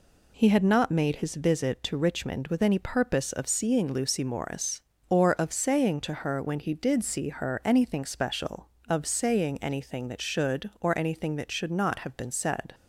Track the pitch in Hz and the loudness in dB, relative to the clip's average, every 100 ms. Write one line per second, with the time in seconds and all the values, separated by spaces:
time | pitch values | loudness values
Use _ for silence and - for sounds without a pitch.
0 | _ _ _ - 220 208 190 220 254 160 | _ _ _ 4 6 6 6 4 4 2
1 | 151 143 - 151 165 156 131 - - 143 | 2 0 -4 0 2 2 0 -2 -4 0
2 | 165 - - - 135 165 214 190 - 254 | 0 0 -6 -6 -4 0 2 2 0 -2
3 | 240 135 - - - - 220 254 156 131 | 2 0 -2 -6 -2 -2 2 2 2 0
4 | 139 - 131 117 - - - - _ _ | -2 -2 -2 -4 -6 -6 -6 -6 _ _
5 | _ 180 180 - 160 - - 285 240 147 | _ 4 6 4 0 -2 0 2 2 0
6 | - 156 151 139 147 147 - 156 254 277 | -4 -6 -4 -2 -2 -4 -4 -2 0 0
7 | - - 143 - 131 127 214 254 240 151 | 0 -4 -6 -4 -4 -2 4 4 4 -2
8 | 135 - 131 - - - - _ - 165 | -6 -4 -4 -4 -6 -8 -16 _ -2 -2
9 | 151 - 240 226 151 139 - 139 - 131 | 0 -2 2 2 0 -2 -4 -4 -6 -8
10 | 123 120 - - 143 131 208 _ 175 165 | -8 -6 -4 0 0 -2 -6 _ -2 0
11 | 160 160 160 147 - - 160 175 196 - | 0 -2 -4 -4 -4 -6 -4 0 0 -2
12 | - - - - 165 - - - | -8 -10 -8 -4 -2 -4 -8 -20